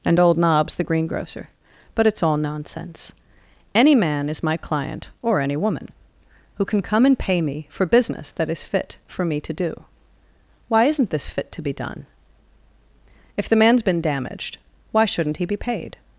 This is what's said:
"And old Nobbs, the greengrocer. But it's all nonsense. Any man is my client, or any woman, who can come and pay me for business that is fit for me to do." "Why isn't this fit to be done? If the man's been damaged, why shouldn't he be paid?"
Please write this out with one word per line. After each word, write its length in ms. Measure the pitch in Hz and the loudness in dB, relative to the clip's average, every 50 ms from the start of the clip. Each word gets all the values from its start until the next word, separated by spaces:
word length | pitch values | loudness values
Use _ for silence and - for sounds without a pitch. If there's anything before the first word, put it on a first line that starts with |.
| _ | _
"And 160 | 170 170 175 | 2 4 6
old 180 | 180 170 170 | 6 4 4
Nobbs, 380 | 165 170 165 160 151 156 156 - | 4 4 4 4 2 2 0 -2
the 80 | - 170 | -6 -2
greengrocer. 640 | - 160 160 160 160 - - - - - - - - _ _ _ _ _ _ _ _ _ | -2 0 -2 0 -2 -4 -6 -6 -8 -12 -14 -14 -16 _ _ _ _ _ _ _ _ _
But 140 | - 220 | 2 2
it's 160 | 220 208 - 180 | 2 2 2 0
all 140 | 160 151 | 0 2
nonsense. 720 | 151 151 147 151 151 147 - - 160 156 170 160 - - - _ _ _ _ _ _ _ _ _ _ _ _ _ | 0 -2 -4 -4 -8 -10 -10 -12 -12 -12 -12 -12 -12 -14 -14 _ _ _ _ _ _ _ _ _ _ _ _ _
Any 200 | 220 262 302 302 | 4 6 6 6
man 340 | 240 190 156 147 143 143 147 | 6 4 2 0 -2 -2 -4
is 140 | 151 - - | -4 -2 -2
my 140 | 160 160 | -2 -2
client, 520 | 170 - - 156 147 135 - - 156 - - - _ | -2 -4 -4 -4 -4 -2 -6 -8 -10 -12 -16 -18 _
or 180 | - 233 208 151 | -2 0 0 0
any 160 | 139 139 143 | 0 0 -2
woman, 340 | 147 185 220 175 - - - - _ _ _ _ _ _ _ _ _ _ _ _ | -2 -2 -2 -2 -4 -8 -14 -20 _ _ _ _ _ _ _ _ _ _ _ _
who 80 | - 196 | -4 -4
can 160 | - - 202 | 0 0 -2
come 240 | - - 208 220 247 | 0 0 2 4 6
and 120 | 277 269 | 4 4
pay 240 | - - - 185 175 | 2 2 0 0 0
me 260 | 165 147 135 151 156 _ | 0 -2 -4 -6 -10 _
for 160 | - - 190 | -2 -2 2
business 460 | 165 - 240 240 - - - - - | 4 4 4 4 2 -4 -8 -10 -10
that 180 | - - 165 151 | -4 -4 -2 -2
is 140 | 165 - - | -2 -6 -6
fit 340 | - - 185 - _ - - _ | -2 -2 -2 -2 _ -12 -20 _
for 200 | _ - - 180 | _ -4 -2 -2
me 160 | 170 156 147 | -2 -2 -4
to 100 | - - | -4 -8
do." 220 | 160 - 185 160 - - - _ _ _ _ _ _ _ _ _ _ _ _ _ _ _ _ _ | -4 -4 -4 -4 -4 -8 -16 _ _ _ _ _ _ _ _ _ _ _ _ _ _ _ _ _
"Why 160 | 233 220 233 | 2 4 4
isn't 240 | 285 311 302 247 - | 4 4 2 0 0
this 180 | - 147 - | 0 -4 -4
fit 240 | - - - - - | -4 -6 -6 -6 -6
to 100 | - - | -10 -6
be 120 | 151 143 139 | -6 -6 -6
done? 320 | - 123 - - - 143 _ _ _ _ _ _ _ _ _ _ _ _ _ _ _ _ _ _ _ _ _ _ _ _ _ _ | -6 -8 -8 -10 -12 -14 _ _ _ _ _ _ _ _ _ _ _ _ _ _ _ _ _ _ _ _ _ _ _ _ _ _
If 140 | - - - | -8 0 2
the 80 | 226 | 4
man's 240 | 220 220 226 247 247 | 4 6 6 4 4
been 180 | 214 196 175 170 | 2 2 0 0
damaged, 560 | 160 160 143 139 123 - - - - - - _ _ _ _ _ _ _ | 0 -2 -2 -2 -6 -8 -10 -10 -10 -12 -12 _ _ _ _ _ _ _
why 120 | - 220 220 | 2 2 2
shouldn't 320 | 202 - - 156 151 151 | 2 0 -2 -2 -2 -2
he 80 | - 180 | -4 -4
be 140 | 175 202 | -4 -4
paid?" 400 | 202 - 247 226 175 - - - _ _ _ _ | -4 -4 -6 -6 -6 -8 -12 -16 _ _ _ _